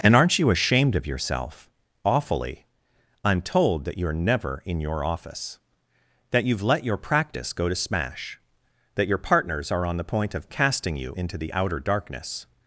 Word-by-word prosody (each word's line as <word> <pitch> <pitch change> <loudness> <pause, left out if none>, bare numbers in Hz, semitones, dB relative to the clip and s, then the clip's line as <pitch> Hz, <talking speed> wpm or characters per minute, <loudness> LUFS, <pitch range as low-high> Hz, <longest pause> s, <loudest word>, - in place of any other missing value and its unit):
"And 105 +3 +9
aren't 165 +11 +7
you 160 - +5
ashamed 130 0 +5
of - - -1
yourself?" 65 -3 -5 0.3
"Awfully." 60 +1 0 0.6
"I'm 95 -4 +2
told 95 - +2
that - - -6
you're 85 -3 -2
never 85 - 0
in 85 -4 -3
your 75 -1 -3
office, 85 +2 -6 0.7
that 125 -1 +4
you've 120 -5 0
let 110 - +3
your 110 -5 -1
practice 150 +5 -1
go 85 0 -1
to 90 - -1
smash, 90 - -3 0.6
that - - +1
your - - +1
partners 75 -1 +1
are 90 0 0
on 85 0 -2
the 85 0 -6
point 105 -1 -1
of - - -7
casting 130 - +1
you 65 0 -8
into 90 -1 -5
the 80 0 -7
outer 95 -3 -1
darkness." 100 -2 -4
90 Hz, 175 wpm, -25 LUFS, 80-120 Hz, 0.7 s, And